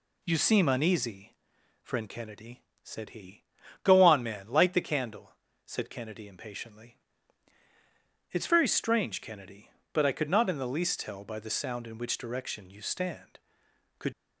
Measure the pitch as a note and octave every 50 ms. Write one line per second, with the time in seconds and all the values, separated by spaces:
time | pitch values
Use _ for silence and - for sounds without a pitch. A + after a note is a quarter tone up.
0 | _ _ _ _ _ - E3 D3+ - - A3 G#3 F3 C#3+ C3 B2+ D3 F3+ F#3 C#3+
1 | - A#2 G2+ G2 G2+ - _ _ _ _ _ _ _ _ _ _ _ - - A#2+
2 | A2 G#2 - A#2+ A#2 G#2+ G#2 - A2 A#2 B2 _ _ _ _ _ _ - - -
3 | A2 - - A2 G2 F#2 G2+ _ _ _ _ _ - - - _ _ F#3+ F#3+ F#3+
4 | F#3 F3 D#3 C3+ A#2+ A2+ G#2+ G2+ G2 G#2 B2 D3 F3+ F3+ F3+ F3+ F3 - D#3+ C#3
5 | B2+ A2+ G#2 G2 G2+ - _ _ _ _ _ _ _ - - - A2+ - - B2+
6 | A#2 A2 G#2 - G#2+ G2+ F#2+ F#2 - A2 G2+ - - A#2 G#2 G#2+ A2 A#2+ _ _
7 | _ _ _ _ _ _ _ _ _ _ _ _ _ _ _ _ _ _ _ _
8 | _ _ _ _ _ _ - C#4 - - E4+ E4+ D4+ - - - - - A3+ A3+
9 | F3 A2+ G#2 - - - A2 G2 F#2+ F#2+ G2+ G2+ - - _ _ _ _ _ D3+
10 | C#3+ C#3 C3+ - D#3 C#3+ E3+ G#3+ A3+ G3 E3 C#3 C3+ B2 C3 D#3+ F3+ - - -
11 | - - G2+ G2 G#2 - G#2+ G#2+ G#2 A2 - - - C3 B2 B2 A#2 A#2 A2+ A2+
12 | A#2+ A2+ - - - A2+ B2 C3 B2+ - - - F#2+ F#2 G2 G2+ G2 - - -
13 | F#3 F3+ C#3+ F#2 - _ _ - _ _ _ _ _ _ _ _ _ _ _ _
14 | - C#3 B2 _ _ _ _ _